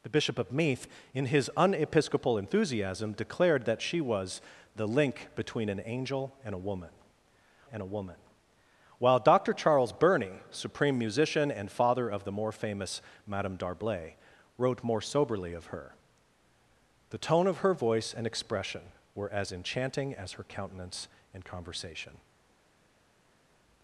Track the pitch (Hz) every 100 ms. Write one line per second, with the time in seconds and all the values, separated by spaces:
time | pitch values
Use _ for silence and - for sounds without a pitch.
0 | - 147 - 123 117 127 165 123 - -
1 | - 131 131 143 120 - 185 170 147 160
2 | - 139 135 110 98 202 202 117 95 95
3 | 107 104 110 - 180 143 117 110 - 170
4 | 135 101 95 - - - - - 104 123
5 | 143 - - - 110 123 104 98 113 123
6 | 131 135 135 - 110 92 95 95 80 -
7 | - _ _ _ _ _ - 110 95 104
8 | 95 85 _ _ _ _ _ _ _ _
9 | 123 127 156 185 - - 165 147 120 95
10 | 160 175 95 92 - - 107 - 143 131
11 | 113 110 156 156 143 104 101 - 120 123
12 | 117 101 98 101 110 107 110 101 92 -
13 | - - - 101 98 92 90 87 107 95
14 | 80 - - - _ - 127 120 117 110
15 | - 143 143 104 87 85 - 85 67 -
16 | _ _ _ _ _ _ _ _ _ _
17 | _ - - 165 190 160 190 180 117 113
18 | 110 123 113 - - 104 - 92 90 -
19 | _ - 104 101 98 90 87 131 131 147
20 | 139 113 92 - - - 98 92 90 -
21 | - _ _ 95 - 92 85 82 90 80
22 | - - _ _ _ _ _ _ _ _
23 | _ _ _ _ _ _ _ _